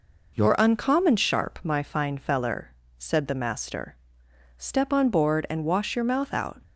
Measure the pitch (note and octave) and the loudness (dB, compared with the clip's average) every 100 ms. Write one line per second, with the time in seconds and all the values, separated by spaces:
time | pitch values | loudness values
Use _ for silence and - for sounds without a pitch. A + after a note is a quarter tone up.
0 | _ _ _ - G#3+ - A3+ A3+ - D#4 | _ _ _ 2 2 4 4 2 2 4
1 | F#4 A3 - A2+ - - E3 D3 C3+ D3+ | 4 2 2 0 -2 -6 -4 -4 -2 -4
2 | C#3+ C#3 - C3+ A#2+ - - _ _ _ | -4 -4 -2 0 0 -4 -10 _ _ _
3 | - D#3+ C#3+ C3+ A#2+ A2+ - D#2+ - - | -2 -2 0 -4 -4 -4 -6 -8 -10 -16
4 | _ _ _ _ - _ - C4+ C4+ C#4 | _ _ _ _ -20 _ -4 -2 0 2
5 | C4+ F3 D3+ D#3 - D#3+ D#3 F#3+ G#3 A#3+ | 2 2 2 0 -2 -4 -2 -2 -2 -4
6 | A#3 B3+ C#4 - - - _ | -2 -2 -2 -4 -6 -10 _